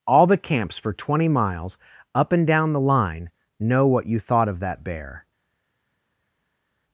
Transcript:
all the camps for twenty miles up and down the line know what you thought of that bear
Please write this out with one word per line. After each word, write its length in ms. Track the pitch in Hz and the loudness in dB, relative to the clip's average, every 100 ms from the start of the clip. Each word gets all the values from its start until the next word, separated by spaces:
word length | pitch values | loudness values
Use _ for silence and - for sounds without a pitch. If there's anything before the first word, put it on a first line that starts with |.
| - | 4
all 180 | 135 | 4
the 120 | 175 196 | 4 2
camps 400 | - 131 92 - | 0 -4 -4 -6
for 160 | 110 | -8
twenty 340 | 101 - 151 165 | -6 -4 0 2
miles 500 | 139 101 85 87 - _ - _ | 2 0 -4 -10 -12 _ -20 _
up 160 | 123 147 | -2 0
and 140 | 175 | 2
down 280 | 160 156 156 | 2 2 0
the 60 | 147 | 0
line 500 | 135 135 95 80 87 _ _ _ | 2 2 0 -6 -14 _ _ _
know 260 | 110 131 | 0 2
what 220 | 135 123 101 | 2 2 0
you 120 | 113 | -4
thought 300 | - 120 107 | 0 0 0
of 100 | 90 | -2
that 240 | 92 85 | -6 -8
bear 420 | 87 82 69 67 _ _ _ _ _ _ _ _ _ _ _ _ _ _ _ _ _ | -10 -10 -12 -18 _ _ _ _ _ _ _ _ _ _ _ _ _ _ _ _ _